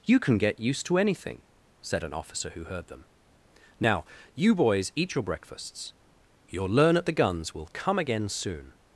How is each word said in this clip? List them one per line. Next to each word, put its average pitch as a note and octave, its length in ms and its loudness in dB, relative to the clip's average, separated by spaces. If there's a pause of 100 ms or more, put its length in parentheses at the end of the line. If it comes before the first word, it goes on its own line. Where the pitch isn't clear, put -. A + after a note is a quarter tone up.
"You B3+ 160 4
can B2 180 4
get G#2 220 0
used A#2+ 280 -4
to F3 100 2
anything," - 460 -2 (380)
said E2+ 220 -4
an D2 100 -8
officer D#2 380 -8
who E2 140 -12
heard F2+ 220 -10
them. - 180 -18 (760)
"Now, G#2 260 2 (300)
you G3+ 200 4
boys G#2 400 2
eat F3+ 200 -4
your C3 80 -2
breakfasts. - 680 -10 (540)
Your F#2 220 -4
learn D3+ 280 6
at E3+ 80 0
the E3+ 60 0
guns F#2 420 0
will D#2+ 200 -10
come G3 240 -2
again A2+ 320 -2
soon." D2 440 -8 (220)